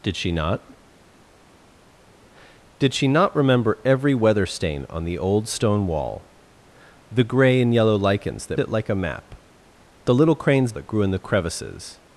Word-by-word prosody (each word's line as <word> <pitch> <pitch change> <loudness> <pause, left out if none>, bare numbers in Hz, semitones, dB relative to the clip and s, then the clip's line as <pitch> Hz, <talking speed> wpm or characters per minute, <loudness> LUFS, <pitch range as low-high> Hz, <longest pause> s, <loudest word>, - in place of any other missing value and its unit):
Did - - -3
she - - -3
not? 80 -2 -3 2.1
Did 135 -2 +1
she 140 - +1
not 160 +9 +3
remember 125 -6 +2
every 135 +1 +3
weather 110 -5 +2
stain 70 -4 -5
on 80 0 -8
the 85 +1 -6
old 105 +4 0
stone 105 -2 0
wall; 80 -4 -7 0.7
the 125 +3 +3
gray 130 +2 +4
and 120 -1 +2
yellow 110 -2 +4
lichens 100 0 -2
that - - -5
it - - -1
like 110 +1 -3
a 105 - 0
map; 85 -6 -7 0.7
the 125 - +3
little 155 +4 +5
crane's 135 -7 +1
that - - -13
grew 110 -1 -1
in 100 - 0
the 95 -1 -3
crevices? - - -5
110 Hz, 165 wpm, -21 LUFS, 100-130 Hz, 2.1 s, little